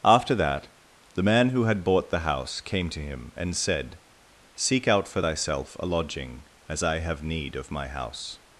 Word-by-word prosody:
After - - +8
that, 70 -1 0 0.4
the 90 - -1
man 120 +5 +7
who 125 -2 +2
had 105 -4 +2
bought 95 +1 +3
the 85 -2 -1
house 70 -5 -2
came 90 -3 -2
to 80 - -7
him 70 -5 -10
and 90 0 -4
said - - 0 0.6
"Seek 130 -1 +2
out 100 -1 +5
for 95 - -2
thyself 80 -3 -1
a 90 - -4
lodging, 75 -8 -4 0.2
as - - -3
I 80 - +2
have 80 -2 -4
need 80 -3 -5
of - - -8
my - - -5
house." - - -8
85 Hz, 190 wpm, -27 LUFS, 75-95 Hz, 0.6 s, After